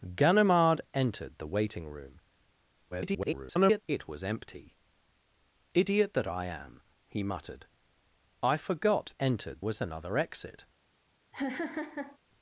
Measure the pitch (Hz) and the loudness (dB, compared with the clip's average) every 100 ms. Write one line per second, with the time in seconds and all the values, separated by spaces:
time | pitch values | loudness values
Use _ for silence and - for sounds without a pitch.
0 | 92 90 143 208 208 175 165 160 - 135 | -10 4 6 6 6 6 6 4 0 0
1 | 131 - 67 - 78 98 107 92 78 73 | 0 -2 -10 -8 -2 0 0 -4 -10 -12
2 | 67 65 _ _ _ _ _ _ _ 180 | -14 -20 _ _ _ _ _ _ _ -6
3 | 185 196 185 139 - 175 190 214 - 139 | -4 -2 -2 -4 -2 4 4 4 0 -4
4 | - 78 95 113 - - 80 _ _ _ | -4 -6 -4 -4 -6 -14 -18 _ _ _
5 | _ _ _ _ _ _ _ 175 190 202 | _ _ _ _ _ _ _ 2 2 2
6 | 202 - 95 90 90 80 69 60 _ _ | 2 0 -2 -4 -4 -6 -12 -18 _ _
7 | _ 107 101 87 - 65 - _ _ _ | _ -4 -2 -4 -8 -14 -18 _ _ _
8 | _ _ _ _ 123 156 - 170 214 208 | _ _ _ _ 0 0 -2 0 2 0
9 | - - 135 120 - 69 104 107 90 80 | -2 -2 0 0 -4 -6 -6 -4 -4 -4
10 | 85 113 165 - - - - _ _ _ | -2 -2 -2 -6 -10 -14 -20 _ _ _
11 | _ _ _ - 269 262 330 320 294 294 | _ _ _ -6 -6 -4 -6 -6 -8 -10
12 | 277 - _ _ | -12 -14 _ _